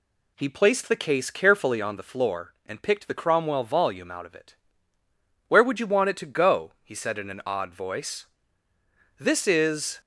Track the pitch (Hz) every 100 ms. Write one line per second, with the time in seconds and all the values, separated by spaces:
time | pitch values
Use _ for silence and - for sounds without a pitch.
0 | _ _ _ _ 139 - 202 254 - 226
1 | - 135 - - 190 202 139 113 104 98
2 | - 127 123 87 85 _ - 107 - 208
3 | - - 170 165 156 143 113 156 156 92
4 | 87 87 87 82 - _ _ _ _ _
5 | _ _ _ _ _ 185 247 220 220 196
6 | 196 190 92 - 185 110 80 _ _ 104
7 | 117 104 98 98 101 98 92 85 92 107
8 | - - - _ _ _ _ _ _ _
9 | _ _ 185 302 - 160 156 151 - -